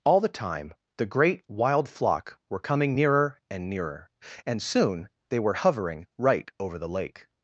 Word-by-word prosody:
All 185 - +7
the 220 +1 -1
time 75 -3 -6 0.2
the 115 - 0
great, 150 - +3
wild 130 +7 +2
flock - - -1
were 95 - -4
coming 140 +5 +1
nearer 145 0 +4
and 95 -2 -7
nearer, 85 -7 -6 0.4
and - - -2
soon 90 +1 +1 0.2
they 120 -2 0
were 110 - +1
hovering 85 - +1
right - - +2
over 95 -3 -6
the 85 - -7
lake. 95 +3 -6
105 Hz, 170 wpm, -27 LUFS, 90-145 Hz, 0.4 s, All